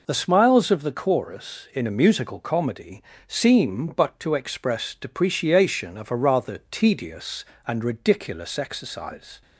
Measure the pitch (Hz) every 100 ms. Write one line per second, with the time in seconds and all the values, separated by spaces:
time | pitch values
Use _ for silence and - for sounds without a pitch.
0 | - 139 - 185 240 254 175 180 147 -
1 | 190 165 87 98 - - - 135 120 104
2 | 175 190 120 95 - 165 147 - 87 95
3 | _ - _ - 233 247 123 95 156 139
4 | 147 _ 165 147 127 - 127 113 - -
5 | - - 180 - 160 175 190 - 90 98
6 | 107 120 139 131 - 95 _ - 220 156
7 | 85 80 - - - _ - 117 117 113
8 | - - - 82 85 - 135 - - -
9 | 80 - - - _